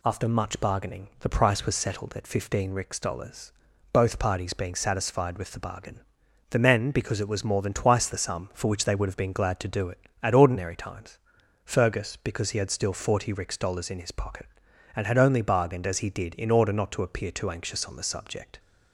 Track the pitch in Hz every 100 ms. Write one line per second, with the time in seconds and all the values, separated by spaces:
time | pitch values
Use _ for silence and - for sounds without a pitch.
0 | 120 - 113 117 107 - 107 98 92 92
1 | 98 - - - 110 101 - - - 95
2 | 107 104 - 110 - 107 95 95 92 -
3 | 95 - - - - _ _ _ _ 123
4 | 117 - 113 95 90 - 92 90 107 95
5 | - - 87 87 95 - 90 90 - -
6 | _ _ _ _ _ - 123 120 127 139
7 | - 104 104 104 113 98 98 98 127 120
8 | - - - 85 98 - 110 104 - 101
9 | 98 92 95 95 95 92 101 101 90 90
10 | _ _ 117 123 139 110 87 85 - 95
11 | - - _ _ _ _ - - 113 104
12 | 98 - - - 104 110 98 - 104 90
13 | - 104 - 98 87 - 95 90 - 92
14 | 85 - - - - _ _ _ - -
15 | 104 120 135 127 104 95 87 90 95 92
16 | 101 - 85 - 110 117 104 104 98 -
17 | 90 - 92 - 98 85 - - - 64
18 | - - - - - - _ _ _